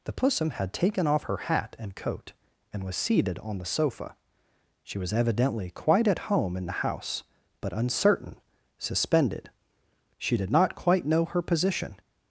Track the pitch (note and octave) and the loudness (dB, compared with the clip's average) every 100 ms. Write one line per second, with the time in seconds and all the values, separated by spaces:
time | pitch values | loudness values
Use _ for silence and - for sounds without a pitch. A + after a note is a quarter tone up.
0 | - - C4+ - D#3+ - F#2+ - F#3+ G#3 | -8 0 0 2 -2 -2 -4 0 0 2
1 | D#3 D3 - G2 - D3 G#2+ - G#2 - | 2 0 0 -6 0 -2 -2 -8 -10 -4
2 | B2+ - - _ _ _ _ G#2 F#2+ - | -4 -4 -10 _ _ _ _ -6 -4 -4
3 | - A3 G2 E2+ A2 G2+ F2+ - D#3 - | 2 2 2 -2 -6 -6 -4 0 0 0
4 | - - _ _ _ _ _ _ - G2+ | -12 -12 _ _ _ _ _ _ -8 -4
5 | F2+ A2+ A#2 A2 C3 A2 F2+ - - F#3 | 0 2 2 2 2 0 -6 -2 2 4
6 | A3 E3+ - G3 F#2+ F2+ F2+ - - - | 4 0 0 0 2 -2 -4 -2 -2 -4
7 | - - - _ _ _ G2 G2 A#2+ - | -6 -10 -12 _ _ _ -4 -2 -2 2
8 | G3+ G#3+ F2 E2+ _ _ _ _ - F#2 | 2 2 -4 -14 _ _ _ _ -6 -4
9 | - E3 C3 E2+ - _ _ _ _ _ | 2 4 4 -2 -10 _ _ _ _ _
10 | _ _ - A#2 F#2+ C#3 F3+ - - F#3 | _ _ -2 0 4 4 2 0 2 2
11 | D3+ D#3+ E3 F3 E3+ E3 F#3 - - - | 2 0 2 -2 0 0 0 -2 -8 -10
12 | _ _ _ | _ _ _